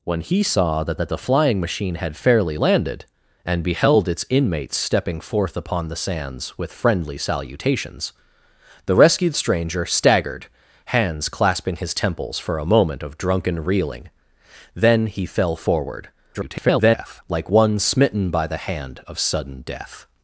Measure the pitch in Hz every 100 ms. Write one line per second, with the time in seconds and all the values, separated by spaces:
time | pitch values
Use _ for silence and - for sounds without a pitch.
0 | - 82 82 190 208 101 87 78 80 80
1 | 85 82 - 135 151 101 85 - 98 82
2 | 80 80 131 117 85 76 147 190 73 58
3 | - _ _ _ - 87 85 82 139 151
4 | 92 82 - 131 123 80 67 - - 104
5 | - 82 - 107 95 - - 87 82 76
6 | - 85 69 65 - - 85 - 123 98
7 | 73 71 - 76 69 67 - 143 - -
8 | - _ _ _ _ _ _ - - 92
9 | 160 - 175 143 - 87 85 90 85 -
10 | 139 104 78 65 - _ _ _ - 123
11 | 98 78 - - 101 90 - 87 87 -
12 | 101 80 62 - - 80 78 110 87 69
13 | 73 - 92 92 90 82 78 98 76 60
14 | - _ _ _ _ - - - 113 113
15 | 110 101 90 - 90 82 - 82 67 53
16 | - _ _ - - - - 147 110 113
17 | - - - 85 82 104 107 107 - -
18 | 135 104 92 82 80 82 - 80 67 65
19 | - 78 - 80 69 67 65 64 - -
20 | - _